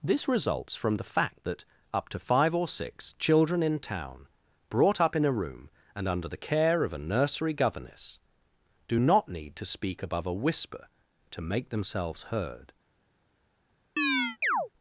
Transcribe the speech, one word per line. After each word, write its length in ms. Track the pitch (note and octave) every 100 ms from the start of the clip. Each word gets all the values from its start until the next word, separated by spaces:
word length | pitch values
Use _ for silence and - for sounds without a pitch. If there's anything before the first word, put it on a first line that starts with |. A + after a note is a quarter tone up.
This 240 | D3 C#4+ -
results 480 | B3 A2+ C#2 -
from 220 | - A2+ G#2
the 60 |
fact 400 | - - E3+ -
that, 200 | - F2 - _ _
up 160 | G2 -
to 80 | -
five 380 | - B2+ D#3+
or 120 | E3+ F3
six, 460 | - B1+ - - -
children 420 | - D#3 D#3 F3
in 160 | D#3+ D3+
town, 480 | - F#2+ C#2 B1+ C2+ _ _ _ _
brought 280 | A2 F3 G3+
up 160 | E3
in 100 | D#3+
a 60 | D3
room 380 | A#2+ D#2 B1 C#2 _ _
and 120 | G#2 F#2+
under 200 | F2+ E2
the 140 | -
care 420 | - D#3 D#3+ E3+
of 100 | A2+
a 40 | D2+
nursery 560 | D2+ G#2+ D3 - D#3+
governess, 640 | D3 B2+ - B1+ - - - _ _ _ _ _ _ -
do 120 | A#2
not 300 | C3 G3+ -
need 280 | E2+ D2 -
to 100 | G2+
speak 360 | - G2 F2+
above 240 | F2+ E2+ E2+
a 80 |
whisper 540 | F#2 C#3 - - - - _ _ _ _
to 100 | -
make 260 | E2 G#2+ -
themselves 560 | G#2+ G2 G2+ E2+ D#2
heard. 480 | - A2+ D#2+ B1 B1 _ _ _ _ _ _ _ _ _ _ _ _ - D4 C#4 B3+ - C6+ A5 B4+ _